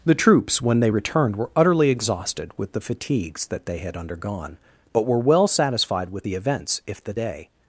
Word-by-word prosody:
The 165 Hz, -1 st, +5 dB
troops, 215 Hz, -, +5 dB
when 120 Hz, 0 st, +3 dB
they 115 Hz, -1 st, +4 dB
returned, 110 Hz, +3 st, +1 dB
were 115 Hz, +3 st, -4 dB
utterly 160 Hz, -3 st, +6 dB
exhausted 115 Hz, -6 st, -2 dB
with -, -, -7 dB
the -, -, -4 dB
fatigues -, -, -4 dB
that -, -, -8 dB
they 85 Hz, -1 st, -6 dB
had 85 Hz, -2 st, -9 dB
undergone, 85 Hz, -1 st, -9 dB, 0.4 s
but 115 Hz, -2 st, +2 dB
were 120 Hz, -1 st, +2 dB
well 160 Hz, +10 st, +5 dB
satisfied 120 Hz, -, +1 dB
with 100 Hz, 0 st, -10 dB
the 100 Hz, -3 st, -6 dB
events 130 Hz, +9 st, -2 dB
if 100 Hz, -2 st, -11 dB
the 105 Hz, -, -9 dB
day. 115 Hz, 0 st, -7 dB
115 Hz, 195 wpm, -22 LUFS, 95-140 Hz, 0.4 s, utterly